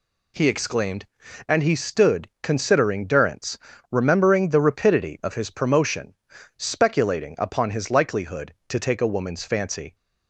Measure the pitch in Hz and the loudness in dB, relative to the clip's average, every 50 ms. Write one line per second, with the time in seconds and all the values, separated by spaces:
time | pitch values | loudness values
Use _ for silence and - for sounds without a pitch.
0 | _ _ _ _ _ _ _ - 165 135 107 - - - - 117 107 95 92 104 | _ _ _ _ _ _ _ 0 2 2 2 0 -8 -4 -2 -2 -2 -2 -4 -8
1 | - _ _ _ _ - - - - - 156 160 143 156 165 - - - - - | -10 _ _ _ _ -20 -20 -16 -2 0 0 2 2 2 0 0 -4 -6 2 4
2 | 208 160 104 85 - _ _ _ - - 151 135 - - 202 156 120 104 98 101 | 4 4 4 0 -4 _ _ _ -4 -2 -2 -2 2 2 4 4 4 2 0 -4
3 | 101 95 139 139 123 90 - - - - - - - - - - _ _ - 123 | -4 2 2 4 4 2 0 -6 -12 -12 -12 -12 -18 -20 -20 -20 _ _ 0 2
4 | 120 135 165 196 190 190 190 190 190 170 143 151 147 151 143 - - 214 180 117 | 4 4 4 4 4 4 4 4 2 2 2 4 4 2 0 4 2 4 4 4
5 | - 80 73 - - 95 - 117 107 - _ - 139 123 139 151 156 - - - | 0 -4 -10 -6 -8 -6 -4 -4 -8 -8 _ -4 0 2 2 2 2 0 -4 -8
6 | 67 - _ _ _ _ - - - _ _ _ - - - - 226 220 - 151 | -10 -14 _ _ _ _ -20 -20 -20 _ _ _ -10 -10 0 0 0 2 2 0
7 | 117 101 90 82 71 71 76 - 104 - - - 120 107 101 113 98 - 120 139 | 0 0 0 -4 -6 -10 -6 -6 -6 -4 -2 -2 -2 -2 -4 -6 -4 0 2 2
8 | 156 - - 107 90 82 95 78 73 - - _ _ _ - 120 - 131 120 110 | 2 2 -4 -6 -6 -6 -10 -10 -10 -12 -16 _ _ _ -6 -4 -2 -2 -2 0
9 | 123 113 98 98 92 90 87 - - - 120 104 98 92 - - 71 - _ _ | 0 -2 -2 -4 -4 -6 -8 -10 -6 -4 -4 -4 -2 -6 -8 -10 -12 -14 _ _
10 | _ _ _ _ _ | _ _ _ _ _